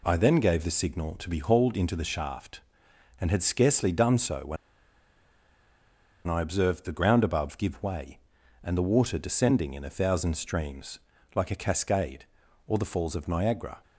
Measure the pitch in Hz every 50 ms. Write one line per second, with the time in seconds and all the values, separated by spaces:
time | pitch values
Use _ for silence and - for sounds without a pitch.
0 | - - 87 82 98 135 165 165 113 95 85 82 78 85 - - - 82 - 85
1 | 80 78 80 - - 85 85 78 73 - 113 117 127 123 107 98 92 85 - 80
2 | 80 - - - 76 71 65 - - - - - _ _ _ _ _ _ _ _
3 | _ _ - - 95 80 101 92 90 - - - 120 143 135 - - 95 85 95
4 | 117 120 127 117 - - 73 67 71 71 78 - _ _ _ _ _ _ _ _
5 | _ _ _ _ _ _ _ _ _ _ _ _ _ _ _ _ _ _ _ _
6 | _ _ _ _ _ 85 82 85 82 80 90 98 92 90 85 - - - 80 -
7 | 85 101 117 120 110 87 80 78 73 71 - - 104 92 - - - 98 92 80
8 | 67 71 69 - _ _ _ _ _ _ _ _ - - 90 90 90 92 107 123
9 | 120 - 95 78 71 78 - - 127 123 139 107 80 69 67 71 69 71 - -
10 | 95 95 92 85 90 87 80 - - - - 87 78 71 69 67 - - - -
11 | _ _ _ _ _ _ - 98 92 - 101 - - - 90 - - - 104 98
12 | 87 67 65 69 - _ _ _ _ _ _ _ _ - 107 104 98 - - 90
13 | 85 80 - 85 76 - 85 85 95 110 117 85 73 60 - - _ _ _